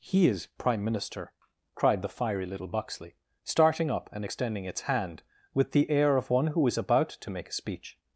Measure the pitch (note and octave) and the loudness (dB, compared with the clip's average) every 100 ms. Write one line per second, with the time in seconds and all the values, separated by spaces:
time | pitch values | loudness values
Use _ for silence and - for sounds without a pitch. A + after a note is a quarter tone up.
0 | - F#3+ D#3 F#2+ - _ B2+ A2 G#2+ A2 | 0 4 4 2 -8 _ -2 0 0 -2
1 | - - E2+ _ _ _ _ - C3+ G2+ | -4 -10 -12 _ _ _ _ 2 2 2
2 | F#2 - A#2 G2+ F2+ F#2+ F#2 A2 - - | -2 -4 -2 -2 -4 -6 -4 -6 -6 -12
3 | F2 _ _ _ - - D#3+ D3+ D#3+ G2+ | -14 _ _ _ -4 4 4 4 -2 -2
4 | - G#2+ G2+ - A#2+ G#2+ F#2 - - B2+ | -4 -8 -8 -4 -4 -4 -6 -6 -2 -2
5 | F2+ E2 _ _ _ C3+ C3 C#3+ C#3+ D3 | -4 -10 _ _ _ 0 2 2 2 2
6 | D3 C3+ B2 B2+ D#3 D#3 C3 A2+ G#2 B2 | 4 2 2 0 2 2 2 0 2 2
7 | D#3 - - F#2 - - - F2+ - _ | 2 -6 -8 -8 -8 -8 -8 -8 -12 _
8 | _ | _